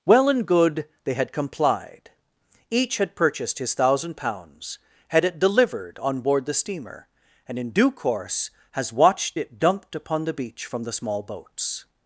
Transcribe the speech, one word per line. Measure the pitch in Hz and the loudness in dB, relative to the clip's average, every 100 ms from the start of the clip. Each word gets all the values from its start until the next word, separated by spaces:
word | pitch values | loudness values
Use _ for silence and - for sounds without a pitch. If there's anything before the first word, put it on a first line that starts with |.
Well | - 240 269 | 8 6 6
and | 262 | 2
good, | 190 175 165 156 - _ | 2 4 4 2 -10 _
they | - | -6
had | 127 131 | -2 -4
complied. | - 143 - 147 104 82 - - _ _ _ _ _ _ | -4 -6 0 0 0 -6 -20 -20 _ _ _ _ _ _
Each | 233 254 - | -2 -2 -2
had | 196 - | -4 2
purchased | 160 - 117 - | 0 0 -8 -6
his | 123 | -6
thousand | - 127 139 170 - | 2 2 2 -2 -6
pounds, | 127 101 82 71 - - _ _ _ | -6 -6 -14 _ -16 -16 _ _ _
had | 165 | 2
it | 180 165 | 2 2
delivered | 190 208 247 113 90 - | 2 4 2 0 -10 -6
on | 135 131 | -4 -2
board | 120 139 131 | 0 0 0
the | |
steamer, | 147 - 185 110 - _ _ _ _ - | -4 -4 -10 -10 -16 _ _ _ _ -10
and | 123 | -8
in | 120 | -2
due | 107 262 | 2 2
course, | 262 139 107 92 - - _ _ | 2 -4 -4 -6 -8 -10 _ _
has | - 120 | -6 -6
watched | 110 165 196 - 165 | 4 4 4 -6 -6
it | 131 107 | -8 0
dumped | 160 196 _ | 0 0 _
upon | 151 - 156 | -14 -6 -4
the | 160 | -4
beach | 147 120 - - | -4 -8 -10 -10
from | 120 | -8
the | 117 | -6
small | - 113 104 | -6 -4 -6
boats. | 104 98 - - - - - _ | -6 -12 -12 -10 -8 -10 -14 _